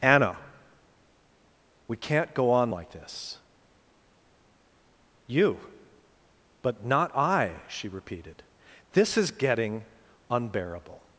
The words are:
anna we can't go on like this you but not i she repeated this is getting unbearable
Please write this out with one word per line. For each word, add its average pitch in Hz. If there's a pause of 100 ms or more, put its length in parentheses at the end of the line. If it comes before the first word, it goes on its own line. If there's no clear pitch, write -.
anna 131 (1500)
we 113
can't 151
go 127
on 123
like 87
this - (1900)
you 139 (1040)
but 110
not 143
i 139
she -
repeated 90 (500)
this 214
is 185
getting 113 (440)
unbearable 92 (140)